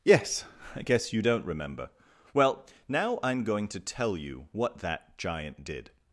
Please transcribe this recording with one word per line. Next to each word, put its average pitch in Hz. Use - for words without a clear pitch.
Yes, -
I -
guess -
you 110
don't 117
remember. 71
Well, 135
now 196
I'm 127
going 104
to 95
tell 113
you 69
what 113
that -
giant 76
did. 71